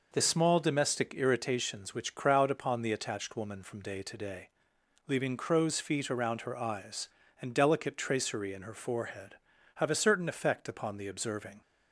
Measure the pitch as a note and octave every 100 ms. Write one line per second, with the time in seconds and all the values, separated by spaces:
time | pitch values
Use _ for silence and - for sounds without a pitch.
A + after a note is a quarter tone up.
0 | _ - - E3 E3+ F3 D#3+ C#3+ D3 -
1 | C3+ E3 C3 A#2+ - B2 - G#2+ G2 A#2+
2 | - - C#3 C#3 C#3 C3+ C3 A#2+ A#2 G#2
3 | - G#2 - - G#2 G2 F#2+ G#2 G2+ G2
4 | G2 G#2+ G2+ F#2 - _ _ _ _ _
5 | - C3+ C3 B2 - E3 D#3+ D3+ - D3
6 | C3 B2 A#2 A2+ - B2 A#2 G#2 G#2+ -
7 | - _ _ _ C3 B2 C#3+ D#3+ C#3+ -
8 | - C3+ - A2+ G2 G2 F#2+ G#2+ - A#2+
9 | G#2+ G#2 G2 - _ _ _ - D3+ D3+
10 | G#3+ G3+ E3+ - D#3 - - - A2 G2+
11 | G2 F#2+ A#2 G#2+ F#2+ G2+ _ _ _